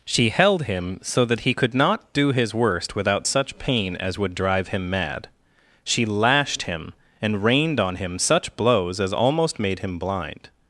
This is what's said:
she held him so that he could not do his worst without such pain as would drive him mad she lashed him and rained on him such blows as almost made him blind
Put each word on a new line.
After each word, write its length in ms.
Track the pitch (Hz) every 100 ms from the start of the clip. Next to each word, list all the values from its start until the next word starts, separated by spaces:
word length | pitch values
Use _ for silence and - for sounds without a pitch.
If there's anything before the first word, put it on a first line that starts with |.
she 260 | - - 117
held 340 | - 196 190
him 360 | 120 92 90 92
so 220 | - -
that 160 | 120 113
he 120 | 131
could 220 | 123 123
not 400 | 127 156 220 _
do 180 | 143 143
his 220 | 127 113
worst 420 | 113 117 87 - 107
without 320 | 98 101 -
such 320 | 135 139 -
pain 380 | - 123 95 90
as 220 | 95 90
would 160 | 98
drive 340 | 87 95 95 92
him 220 | 101 90
mad 380 | 95 78 65 - _ _ _ _ _
she 220 | - - 113
lashed 580 | 104 113 143 139 -
him 300 | - 85 82 - _ _
and 200 | 110 104
rained 380 | 107 135 160 135
on 160 | 92 90
him 220 | 92 90
such 380 | - 160 - -
blows 440 | 110 117 87 92
as 120 | 95
almost 460 | 95 120 160 160 -
made 220 | 98 92
him 180 | 95 90
blind 520 | 90 98 76 - - _